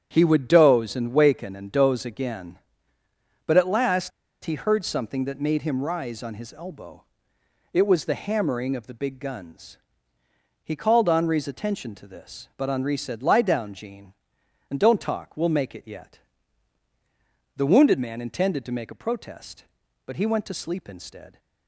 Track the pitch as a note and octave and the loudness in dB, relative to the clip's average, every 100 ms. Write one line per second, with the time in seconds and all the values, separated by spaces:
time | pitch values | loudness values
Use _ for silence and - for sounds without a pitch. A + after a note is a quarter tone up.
0 | _ D#3+ E3+ D#3 B2+ E3+ D3+ B2 A2+ C3 | _ 2 4 4 6 8 8 6 2 -4
1 | A#2+ C3 D3 C3 G#2 G2 G2 C#3+ C3+ B2 | 0 6 6 4 -6 -10 -4 2 2 2
2 | B2 G#2+ B2+ G#2+ F2 - _ _ _ _ | -6 -6 -8 -6 -12 -18 _ _ _ _
3 | _ _ _ _ - E3 F3+ G#3 B3 F#3 | _ _ _ _ 4 4 4 0 2 0
4 | - _ _ _ - - - G#3+ - C#3+ | -4 _ _ _ -8 -4 0 0 0 -4
5 | A2+ C3+ C3 C3+ D3 D3+ C#3 C3 C#3+ F3 | -4 -4 -4 -4 -2 0 -2 -2 -4 -6
6 | C3 A2+ A#2+ G#2 A#2 D3+ F3+ C#3 F2 D#2+ | -8 -8 -10 -10 -12 -14 -14 -14 -18 -18
7 | _ _ _ _ _ _ _ F3 G3+ F3 | _ _ _ _ _ _ _ 0 4 2
8 | - C#3 - G#3+ F3 A#2+ C3 C3 - A#2 | 2 -6 -2 -2 0 -2 -2 -4 -8 -8
9 | C#3 C3 C3+ A#2 E2+ D#2+ - - _ _ | -8 -6 -8 -8 -12 -18 -20 -20 _ _
10 | _ _ _ _ _ _ - D#3 G#3+ A#3 | _ _ _ _ _ _ -10 -4 2 4
11 | F#3 E3 E3 D#3+ C#3 C3 G#3 G3+ A#2 G2+ | 4 2 2 -2 -4 -6 -4 -4 -8 -12
12 | G2+ F#2 - - - - C3+ C3 C3+ C#3+ | -16 -18 -18 -20 -20 -6 -4 -2 -2 -4
13 | - A2+ C#3 G#3+ G3 C#3+ G#2+ G2 G#2 G2 | -6 -4 2 2 4 0 -2 -12 -14 -16
14 | G2 _ _ _ _ _ _ C#3 G#3+ A#3 | -20 _ _ _ _ _ _ 2 4 4
15 | - G2 D#2+ - E3+ D3+ C3 G#2+ - G2 | -2 -6 -8 -4 0 0 -2 -10 -14 -14
16 | - _ _ _ _ _ _ _ _ _ | -16 _ _ _ _ _ _ _ _ _
17 | _ _ _ _ _ - C#3 G#3+ D4 D#3 | _ _ _ _ _ -4 4 6 6 2
18 | A#2+ A#2 A#2+ - F#3+ D#3 B2 B2 A2+ - | -2 -6 -8 -2 0 0 -4 -6 -6 -8
19 | - A#3+ - F2 - - _ _ _ _ | -6 -6 -8 -16 -18 -20 _ _ _ _
20 | - B2+ G#3+ A3 - - - F3+ - F#2 | -12 -4 0 -2 -4 -10 -8 -8 -8 -16
21 | - F2+ E2 _ _ _ | -16 -18 -20 _ _ _